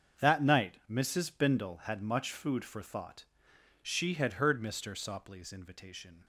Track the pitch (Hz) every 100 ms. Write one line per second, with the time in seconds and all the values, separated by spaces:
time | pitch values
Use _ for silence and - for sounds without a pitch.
0 | _ _ 139 156 139 143 95 - - 113
1 | 135 180 170 _ 143 127 98 85 - 104
2 | 104 123 - - 151 123 - 107 95 104
3 | 82 - - _ _ _ _ _ - -
4 | 175 160 127 98 147 135 110 - 107 95
5 | - 98 - 95 87 98 90 90 95 90
6 | 92 85